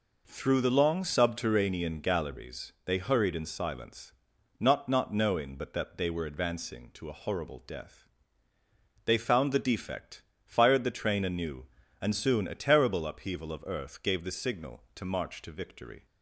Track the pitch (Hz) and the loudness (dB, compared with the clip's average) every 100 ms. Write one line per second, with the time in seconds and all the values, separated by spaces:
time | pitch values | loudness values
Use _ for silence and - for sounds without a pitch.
0 | _ _ _ - 135 135 123 131 147 175 | _ _ _ -4 2 4 6 6 4 2
1 | 185 - 120 110 113 107 98 90 85 80 | -2 4 4 4 2 2 2 0 -2 -2
2 | 90 90 73 60 60 62 - _ - 92 | 0 0 0 -8 -14 -14 -16 _ -2 -2
3 | 92 131 101 80 78 - 85 65 57 - | 2 2 2 0 -6 -4 -4 -4 -12 -16
4 | - _ _ _ _ _ 120 143 - 131 | -20 _ _ _ _ _ 2 2 2 0
5 | - 104 107 87 69 67 - 87 78 - | 0 0 2 0 -4 -8 -6 -4 -6 -2
6 | 87 82 78 76 87 85 - 60 58 - | -2 -2 -4 -2 -4 -4 -8 -12 -16 -14
7 | 78 73 - 95 71 65 - 71 - - | -12 -8 -4 -4 -4 -12 -10 -12 -12 -20
8 | _ _ _ _ _ _ _ _ _ _ | _ _ _ _ _ _ _ _ _ _
9 | - 117 - 123 143 135 131 110 - 67 | 0 0 4 2 4 0 2 -2 -2 -10
10 | _ - _ _ _ - 120 135 123 - | _ -20 _ _ _ 6 6 6 2 -2
11 | 110 101 95 90 82 65 64 _ _ _ | 0 0 0 -2 -4 -6 -14 _ _ _
12 | 101 101 135 117 95 - - 151 127 92 | -2 0 2 2 0 -4 4 4 6 0
13 | 78 - 98 82 80 78 - 85 67 - | -4 -6 -6 -6 -6 -8 -6 -6 -8 -6
14 | 101 92 87 - 131 98 73 60 _ - | -2 -2 -2 -6 -6 -6 -12 -14 _ -10
15 | 92 92 80 - - 78 90 - 60 52 | -4 -2 -4 -8 -14 -10 -10 -12 -16 -16
16 | _ _ | _ _